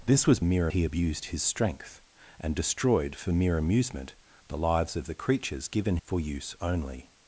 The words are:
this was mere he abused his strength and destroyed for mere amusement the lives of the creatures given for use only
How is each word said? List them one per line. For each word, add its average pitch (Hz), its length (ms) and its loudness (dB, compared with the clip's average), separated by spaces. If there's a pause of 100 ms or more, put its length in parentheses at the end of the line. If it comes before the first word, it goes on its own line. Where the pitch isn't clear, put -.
this 135 180 4
was 135 180 6
mere 87 260 4
he 85 160 2
abused 80 440 0
his 78 160 -6
strength - 580 -2 (380)
and 78 160 -2
destroyed 80 640 0
for - 160 -4
mere 87 260 4
amusement 80 560 0 (320)
the 73 120 -6
lives 82 360 0
of 73 120 -4
the 80 100 -8
creatures - 500 -2
given 98 340 -2
for 90 200 -4
use 76 400 -8
only 76 520 -4 (160)